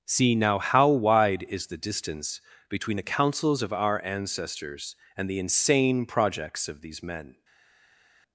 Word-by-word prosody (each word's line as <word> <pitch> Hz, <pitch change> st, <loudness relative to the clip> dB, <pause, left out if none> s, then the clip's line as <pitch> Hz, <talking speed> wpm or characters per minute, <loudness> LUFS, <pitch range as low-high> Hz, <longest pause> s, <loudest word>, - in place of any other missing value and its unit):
See, 125 Hz, -2 st, +3 dB
now, 105 Hz, -3 st, +2 dB
how 130 Hz, +8 st, +5 dB
wide 110 Hz, -7 st, +4 dB
is 95 Hz, -4 st, -7 dB
the 90 Hz, -, -10 dB
distance 80 Hz, -5 st, -6 dB, 0.3 s
between 100 Hz, +1 st, -4 dB
the 95 Hz, -, -5 dB
counsels 145 Hz, 0 st, 0 dB
of 110 Hz, -1 st, -4 dB
our 105 Hz, 0 st, 0 dB
ancestors 95 Hz, -6 st, -6 dB, 0.2 s
and 95 Hz, 0 st, -5 dB
the 95 Hz, 0 st, -4 dB
insane 130 Hz, -, +3 dB
projects 115 Hz, -, -2 dB
of 75 Hz, -, -12 dB
these 80 Hz, 0 st, -13 dB
men. 80 Hz, -7 st, -11 dB
105 Hz, 145 wpm, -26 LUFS, 90-120 Hz, 0.3 s, how